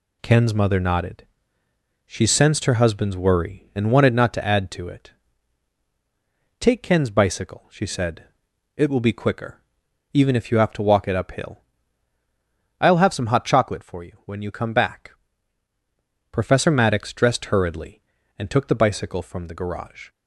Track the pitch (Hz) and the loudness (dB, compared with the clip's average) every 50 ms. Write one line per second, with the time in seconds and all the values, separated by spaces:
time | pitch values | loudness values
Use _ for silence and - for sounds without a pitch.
0 | _ _ _ _ - - 120 117 120 113 104 104 101 95 98 95 92 90 87 90 | _ _ _ _ 0 2 4 4 4 2 0 0 0 0 0 0 0 0 -2 -2
1 | 87 87 - - _ _ _ _ _ _ _ _ _ _ _ _ _ _ _ _ | -4 -6 -12 -18 _ _ _ _ _ _ _ _ _ _ _ _ _ _ _ _
2 | _ _ - - 113 104 - - 143 151 151 - - - 127 110 120 113 104 101 | _ _ -2 -2 0 0 2 2 2 2 2 0 0 -2 2 4 2 2 2 -2
3 | 107 101 95 90 90 95 92 87 82 - 95 - _ _ _ 101 104 110 120 139 | -6 -6 -4 0 2 2 2 2 0 -4 -10 -14 _ _ _ -4 -2 2 4 4
4 | 139 131 117 120 120 117 - - - 104 104 101 95 87 - - 87 87 - - | 4 4 4 2 0 0 0 -4 -2 0 0 0 -2 -4 -12 -12 -12 -14 -14 -16
5 | _ - _ _ _ _ _ _ _ _ _ _ _ _ _ _ _ _ _ _ | _ -20 _ _ _ _ _ _ _ _ _ _ _ _ _ _ _ _ _ _
6 | _ _ _ _ _ _ _ _ _ _ _ _ - 233 254 - - - 185 165 | _ _ _ _ _ _ _ _ _ _ _ _ 2 2 2 2 0 0 2 2
7 | 143 117 101 107 101 90 - - 95 - - - _ _ - - 110 92 - - | 2 2 2 2 2 2 0 -6 -10 -12 -12 -20 _ _ -10 -8 -8 -8 -4 -6
8 | 90 85 82 - - _ _ _ _ _ _ _ _ _ _ - 147 147 135 127 | -6 -6 -6 -12 -20 _ _ _ _ _ _ _ _ _ _ -2 -2 0 0 0
9 | 117 117 107 - - 113 95 - - - - _ _ _ _ _ _ _ _ _ | 0 0 -2 0 -4 -4 -4 -4 -10 -16 -18 _ _ _ _ _ _ _ _ _
10 | _ _ - 147 139 135 131 117 - - 120 110 110 - - - 104 104 104 101 | _ _ 0 2 2 2 2 -2 -2 0 2 2 2 0 -2 -4 2 2 2 2
11 | - 101 92 92 90 - - - - - 101 _ _ _ _ _ _ _ _ _ | 2 -2 -4 -4 -4 -6 -12 -14 -14 -14 -18 _ _ _ _ _ _ _ _ _
12 | _ _ _ _ _ _ _ _ _ _ _ _ _ _ _ _ 131 170 185 165 | _ _ _ _ _ _ _ _ _ _ _ _ _ _ _ _ 2 4 4 4
13 | 185 196 - - 123 107 123 120 - - - 131 123 - 98 82 - - - 87 | 4 2 2 -2 -2 0 0 0 2 4 2 2 2 2 -6 -12 -10 -14 -14 -14
14 | 87 85 - _ _ - 101 101 104 104 - - 117 113 110 123 110 92 - _ | -14 -14 -20 _ _ -12 -10 -10 -10 -10 -6 -6 -6 0 0 0 0 0 -4 _
15 | _ - _ _ _ _ _ _ _ _ _ _ _ _ _ _ _ _ _ _ | _ -20 _ _ _ _ _ _ _ _ _ _ _ _ _ _ _ _ _ _
16 | _ _ _ _ _ _ - 123 110 - 135 131 - 175 156 127 113 110 104 104 | _ _ _ _ _ _ -6 -6 0 2 2 2 4 2 2 4 4 2 2 0
17 | - - - - 120 120 117 - - - - 98 92 85 80 82 76 - - _ | -4 -8 -2 0 0 0 0 -2 -6 0 0 0 0 0 -4 -8 -12 -14 -16 _
18 | _ _ _ _ _ _ _ - 104 - - 139 - - 131 110 113 107 98 - | _ _ _ _ _ _ _ -12 -10 -2 -2 -2 0 0 2 2 2 2 2 -4
19 | - - - 90 - - - 90 87 82 87 - 92 87 82 80 - - _ - | -10 -6 -6 -8 -8 -8 -12 -12 -10 -12 -10 -8 -8 -8 -8 -10 -12 -14 _ -20
20 | - - _ _ _ | -20 -20 _ _ _